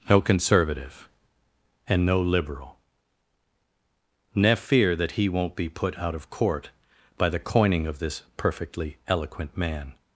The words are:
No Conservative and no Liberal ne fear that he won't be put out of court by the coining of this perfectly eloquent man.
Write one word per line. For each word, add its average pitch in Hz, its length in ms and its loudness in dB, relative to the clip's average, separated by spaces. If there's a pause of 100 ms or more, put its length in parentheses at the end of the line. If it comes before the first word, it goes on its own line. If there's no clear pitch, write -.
No 101 100 8
Conservative 85 880 0 (760)
and 90 180 2
no 92 160 2
Liberal 73 560 -2 (1600)
ne 104 220 6
fear 107 400 2
that 82 160 -4
he 104 160 -2
won't 90 280 -2
be 85 140 -6
put 87 280 -6
out 85 180 -6
of 78 140 -14
court 85 420 -4 (460)
by 90 120 2
the 82 100 -2
coining 95 460 2
of 76 140 -8
this 80 240 -8 (140)
perfectly 80 600 -4 (100)
eloquent 80 500 -4
man. 78 360 -6 (220)